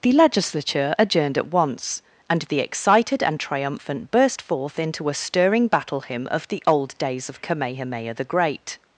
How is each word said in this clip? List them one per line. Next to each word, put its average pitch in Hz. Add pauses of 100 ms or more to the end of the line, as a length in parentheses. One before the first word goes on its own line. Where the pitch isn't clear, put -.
The 247
Legislature 165
adjourned 151
at -
once, 160 (280)
and 165
the 147
excited -
and 156
triumphant 139
burst 254
forth 147
into 160
a 143
stirring 202
battle 143
hymn 123
of -
the -
old 143
days 131
of 135
Kamehameha 127
the 139
Great. 165 (180)